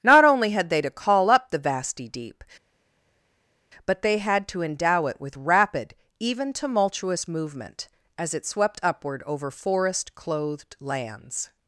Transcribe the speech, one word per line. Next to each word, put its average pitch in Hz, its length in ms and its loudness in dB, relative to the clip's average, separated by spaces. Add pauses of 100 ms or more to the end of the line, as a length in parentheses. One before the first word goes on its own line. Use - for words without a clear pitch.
Not 294 220 10
only 254 260 4
had 190 180 -2
they 160 120 2
to 139 80 -4
call 202 400 2
up 247 220 4
the 160 80 -4
vasty 131 480 -4
deep, 117 360 -14 (1400)
but 185 160 -2
they 214 160 2
had 202 300 0
to 180 140 -6
endow 165 440 0
it - 140 -6
with 139 160 -10
rapid 156 580 2 (260)
even 254 340 -4
tumultuous 196 760 -2
movement 151 600 -10 (300)
as 165 160 -6
it 156 120 -6
swept 208 360 -2
upward 143 420 -4
over 143 280 -6
forest 185 640 -4
clothed 151 640 -6
lands. 127 760 -10 (140)